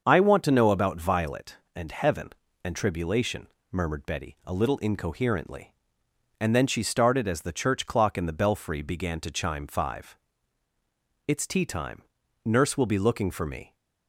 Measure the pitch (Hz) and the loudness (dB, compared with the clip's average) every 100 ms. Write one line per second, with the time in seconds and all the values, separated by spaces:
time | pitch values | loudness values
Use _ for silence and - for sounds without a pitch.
0 | - 160 208 202 - 127 110 95 98 80 | 6 6 6 4 4 6 6 4 0 0
1 | 85 90 78 64 - - _ - 80 - | 0 0 -2 -8 -12 -20 _ -12 -10 0
2 | 151 110 - - _ _ 90 85 107 82 | 0 0 -10 -18 _ _ -8 -2 -2 -2
3 | 85 113 120 62 - _ _ 92 82 76 | -2 -2 -2 -8 -14 _ _ -2 -2 -4
4 | - 76 - _ - 92 120 143 107 101 | -6 -8 -8 _ -8 0 0 0 -2 -4
5 | 87 - 123 95 - 69 - _ _ _ | -6 -2 -2 -2 -4 -14 -16 _ _ _
6 | _ _ _ _ 110 120 135 - 104 - | _ _ _ _ 2 4 2 0 -2 2
7 | 120 131 98 82 87 - 131 131 - 123 | 4 4 -2 -4 -6 -4 -2 -2 -2 2
8 | 107 - 85 78 104 104 - 76 73 85 | 2 0 -4 0 0 0 -4 -6 -6 -6
9 | 90 82 85 - 90 73 73 - 73 55 | -4 -6 -6 -6 -4 -6 -6 -4 -4 -6
10 | - _ _ _ _ _ _ _ _ _ | -14 _ _ _ _ _ _ _ _ _
11 | _ _ - 147 - 190 170 87 65 50 | _ _ -4 -4 0 0 0 -4 -8 -12
12 | _ _ _ _ 113 117 143 - 113 101 | _ _ _ _ 2 4 4 2 0 2
13 | 104 - 98 - 80 62 - _ _ _ | 2 2 -4 -2 -6 -8 -14 _ _ _